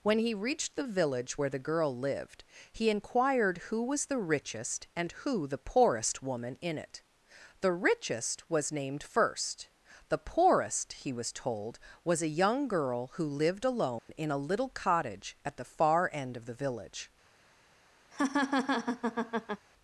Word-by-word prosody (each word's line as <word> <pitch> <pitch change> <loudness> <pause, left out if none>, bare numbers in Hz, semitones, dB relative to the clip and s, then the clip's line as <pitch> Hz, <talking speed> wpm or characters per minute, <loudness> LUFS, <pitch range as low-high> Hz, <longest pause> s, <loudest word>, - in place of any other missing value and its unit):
When 215 +1 +5
he 230 +1 +2
reached 265 - -2
the 245 -6 -4
village 140 -9 0
where 140 -1 +1
the 135 0 -6
girl 155 -4 +1
lived, 135 +3 -5 0.3
he 225 -1 +2
inquired 230 -1 +3
who 225 +1 -1
was 290 +4 +1
the 275 -2 -1
richest 140 - -2
and 170 0 -2
who 240 - -2
the 140 0 -4
poorest 205 - +4
woman 125 -1 -5
in 170 -4 -3
it. - - -13 0.6
The 190 -1 +3
richest 455 - +1
was 155 -3 +1
named 145 -1 -5
first; - - +1 0.4
the - - +1
poorest, 355 +2 +4
he 145 - -4
was 120 -2 -4
told, 115 -3 -5 0.3
was 170 -1 +2
a 155 +1 -2
young 240 +9 +4
girl 125 -9 0
who 165 -4 -1
lived 160 - 0
alone 170 - -1
in 155 -1 -4
a 140 0 -2
little 255 +8 0
cottage 170 -9 -1
at 145 0 -7
the 125 0 -10
far 165 +4 +4
end 130 -4 -6
of 115 - -13
the 120 -1 -9
village. 130 -2 -6
160 Hz, 150 wpm, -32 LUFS, 135-220 Hz, 0.6 s, When